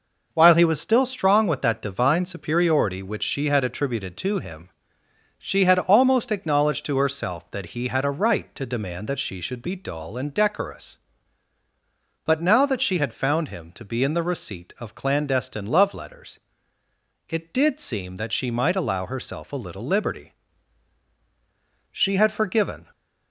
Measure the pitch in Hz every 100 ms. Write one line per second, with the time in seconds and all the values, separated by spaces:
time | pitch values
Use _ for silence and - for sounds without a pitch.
0 | _ _ _ - 165 165 170 156 - 233
1 | 254 - 190 208 208 139 123 110 107 95
2 | 127 170 180 156 - 160 175 151 107 92
3 | 95 107 - - 147 143 127 - 139 117
4 | 92 90 190 208 95 78 87 _ _ _
5 | _ _ _ _ - 196 180 185 - 214
6 | 262 262 - 196 - 147 151 143 - 135
7 | 139 - 104 85 _ 104 98 120 123 127
8 | 139 139 220 160 82 - 127 120 98 87
9 | 110 139 - 95 - 123 165 190 - 82
10 | 80 117 143 143 208 - 82 69 - -
11 | _ _ _ _ _ _ _ _ _ _
12 | _ _ - 156 170 226 269 262 - 185
13 | 139 - 135 160 139 95 82 - 104 117
14 | 135 165 170 175 - 90 87 - 113 -
15 | 135 143 143 131 - 110 101 156 196 90
16 | 76 - - - _ _ _ _ _ _
17 | _ _ - 165 165 247 302 302 - 107
18 | 92 92 113 - 127 117 139 185 123 95
19 | 92 127 - 82 76 139 95 92 123 202
20 | 135 80 73 _ _ _ _ _ _ _
21 | _ _ _ _ _ _ _ _ _ -
22 | - 196 214 - 202 226 156 78 - _
23 | _ _ _